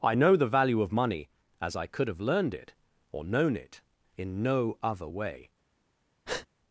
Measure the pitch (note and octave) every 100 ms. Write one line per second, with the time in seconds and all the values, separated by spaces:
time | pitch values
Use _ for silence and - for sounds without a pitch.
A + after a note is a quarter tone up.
0 | A#2+ A2+ D#3+ F#3+ B2+ C3+ C3 A2+ G2 G#2+
1 | B2 E2+ D2 _ _ _ F2 E2 E2+ -
2 | G#2+ E2+ G#2+ F#3+ F3 D2+ - _ _ _
3 | _ D2+ E2 A#2+ E3 G2+ C2 - _ _
4 | _ - F#2+ F#2+ A#2+ C3+ A#2 - A2+ G2
5 | D#2+ F2+ G#2 C2 - _ _ _ _ _
6 | _ _ - B4 - _ _